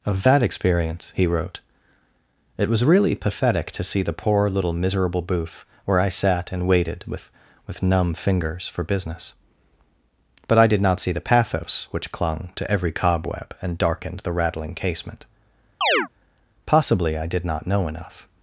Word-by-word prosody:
Of 95 -2 -2
that 130 +6 +6
experience 85 -7 -1
he 90 - +2
wrote: 85 +2 -3 1.0
"It - - 0
was 115 +1 +2
really 195 +7 +5
pathetic 105 - -1
to - - -4
see 100 - +2
the 85 -3 -2
poor 105 +3 +1
little 95 -3 -1
miserable 90 +1 -1
booth 85 -1 -5 0.2
where 95 -2 +2
I 95 - +2
sat 95 -1 +2
and 90 0 -3
waited 90 -1 +1
with - - -10 0.4
with - - -10
numb 95 -2 +2
fingers 90 -1 -2
for 90 - -5
business. 85 -2 -2 1.1
But 115 - +3
I 115 0 +9
did 105 -2 +2
not 95 -2 +2
see 90 - +2
the 85 - -6
pathos 105 -9 +1
which - - -6
clung 85 +2 -4
to - - -5
every 90 -5 0
cobweb 85 -2 -2
and 90 -2 -5
darkened 85 -2 -2
the - - -3
rattling 80 -2 -3
casement. - - -4 1.4
Possibly 90 - +3
I 80 +1 -5
did 90 +1 -3
not 80 -2 -5
know 95 -3 0
enough. 80 - -13
90 Hz, 165 wpm, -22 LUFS, 85-100 Hz, 1.4 s, I